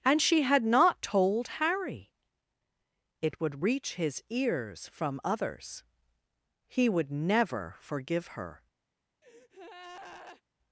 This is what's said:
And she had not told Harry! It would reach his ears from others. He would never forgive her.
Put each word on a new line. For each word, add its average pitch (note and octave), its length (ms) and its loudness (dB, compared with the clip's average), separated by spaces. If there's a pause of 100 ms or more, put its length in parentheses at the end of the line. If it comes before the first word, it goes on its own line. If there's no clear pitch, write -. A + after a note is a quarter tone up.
And D4 180 4
she - 200 4
had C4+ 220 4
not B3+ 400 4
told G3+ 560 2
Harry! D#4 540 -2 (1080)
It D#3 200 -2
would D3 240 -2
reach B3+ 320 0
his D#3 340 -2
ears E3+ 580 -2
from C#3 360 -4
others. F3 600 -4 (840)
He B3 200 2
would E3 220 2
never D3 720 0
forgive D#3 480 -4
her. E2+ 340 -10 (2000)